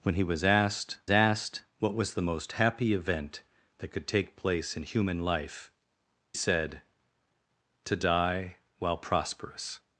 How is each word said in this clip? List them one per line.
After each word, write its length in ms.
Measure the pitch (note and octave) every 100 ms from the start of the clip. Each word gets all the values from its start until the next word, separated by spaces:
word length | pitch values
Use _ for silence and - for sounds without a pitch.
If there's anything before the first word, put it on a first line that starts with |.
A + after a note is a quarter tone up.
When 120 | G2+
he 80 | F2
was 200 | F2+ E2
asked 540 | F#2+ G#2 G#2 - - - -
asked 520 | G2+ A2 G#2+ - - _ _
what 160 | G#2+
was 200 | G#2+ G2
the 80 | -
most 300 | F2 E2 -
happy 420 | - A2+ - A#2+
event 480 | G2 F2 E2 D2 - _ _ _ _
that 100 | -
could 200 | - -
take 280 | G#2 F#2 -
place 400 | F#2+ F2 - -
in 80 |
human 420 | D2+ A2+ G2 F2
life, 480 | F2 E2 D2 - - _ _ _ _ _ _
said," 480 | - - E2+ D#2 C#2+ _ _ _ _ _ _ _ _ _ _
To 100 | -
die 600 | F#2+ F2+ F2 F2 F#2 F#2 - _ _
while 180 | F2 E2+
prosperous." 840 | - F2 D2 - - - - - _